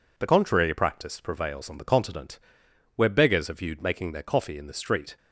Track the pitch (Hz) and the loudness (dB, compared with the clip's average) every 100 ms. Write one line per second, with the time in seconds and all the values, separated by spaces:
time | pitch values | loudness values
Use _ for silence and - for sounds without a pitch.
0 | _ _ 101 180 208 90 82 78 85 - | _ _ 4 4 6 2 2 2 -2 -2
1 | - - - 78 80 69 - 73 - 131 | -14 -12 -10 -6 -6 -6 -12 -14 2 2
2 | 101 80 69 - _ _ _ _ _ - | 2 -10 -14 -20 _ _ _ _ _ 2
3 | 113 101 147 92 76 76 85 76 92 87 | 2 6 4 4 0 -6 -6 -4 -4 -4
4 | 87 76 - 135 - 73 73 - - 98 | -6 -8 -2 -2 -2 -12 -12 -12 -2 -4
5 | 71 - _ | -4 -20 _